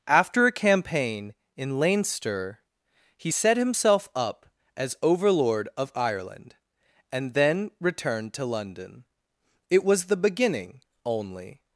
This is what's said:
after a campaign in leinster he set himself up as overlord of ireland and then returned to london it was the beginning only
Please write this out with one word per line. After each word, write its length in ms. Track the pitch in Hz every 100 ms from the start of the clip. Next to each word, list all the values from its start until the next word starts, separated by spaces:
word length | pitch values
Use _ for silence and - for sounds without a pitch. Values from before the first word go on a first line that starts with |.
| -
after 380 | 151 185 247
a 60 | 247
campaign 800 | 247 208 196 180 165 123 107 104 - _
in 240 | - 135 135
leinster 800 | 160 202 202 - 113 98 92 104 _ _ _ _ _ _
he 140 | 170
set 280 | - 220 233
himself 520 | 247 240 220 202 -
up 320 | 131 113 - _ _ _ -
as 200 | 131 -
overlord 680 | 156 175 202 180 120 110 107 -
of 140 | 135
ireland 600 | - 120 98 92 101 - _ _ _ _ _ _
and 220 | 131 131
then 380 | 131 147 175 208 _
returned 540 | 175 170 143 113 110
to 100 | -
london 600 | 127 110 101 90 92 110 _ _ _ _ _ _ _
it 120 | 185
was 220 | 190 196
the 120 | - 196
beginning 640 | 208 180 247 127 92 131 _ _
only 580 | 120 113 98 92 95 - _